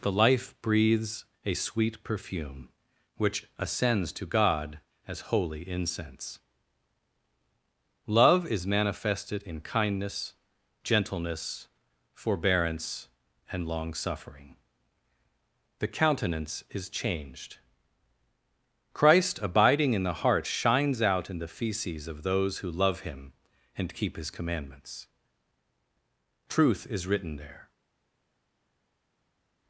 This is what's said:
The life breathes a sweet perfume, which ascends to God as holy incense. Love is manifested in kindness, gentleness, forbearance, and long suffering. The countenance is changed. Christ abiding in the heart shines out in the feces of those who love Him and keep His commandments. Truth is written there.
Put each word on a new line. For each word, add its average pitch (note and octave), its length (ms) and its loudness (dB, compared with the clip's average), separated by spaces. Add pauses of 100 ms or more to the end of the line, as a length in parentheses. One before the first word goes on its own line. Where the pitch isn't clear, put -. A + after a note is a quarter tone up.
The G#2 100 0
life A#2 520 2
breathes A2 600 2 (200)
a G2+ 80 0
sweet A2+ 500 -2
perfume, D2 680 -6 (480)
which - 300 0 (120)
ascends G2 540 0
to - 120 -8
God D#2+ 540 2 (280)
as - 220 -10
holy E2 400 0
incense. E2+ 680 -6 (1700)
Love C#3+ 400 6
is G2+ 180 -2
manifested G2+ 760 0
in D#2+ 180 -8
kindness, G2+ 720 -2 (500)
gentleness, F2 840 0 (480)
forbearance, F2 920 0 (420)
and F2 160 -2
long D#2+ 260 -2
suffering. D2 640 -8 (1200)
The G#2 100 -2
countenance F#2+ 840 -2
is F#2+ 180 -6
changed. D2+ 680 -6 (1300)
Christ F3 460 6
abiding A2+ 540 4
in G2+ 80 2
the F2+ 200 -2
heart G2+ 260 2
shines B2+ 560 2
out F#2+ 260 0
in F#2 80 -6
the E2 100 -6
feces F2 600 -4
of D2+ 160 -8
those F#2+ 360 0
who F#2 120 -4
love F2+ 300 0
Him C2+ 320 -10 (440)
and F2+ 160 -2
keep - 240 -4
His E2 140 -8
commandments. D2+ 760 -8 (1400)
Truth C#3+ 420 2
is F#2+ 160 -4
written F#2 300 0
there. D2 320 -14 (2000)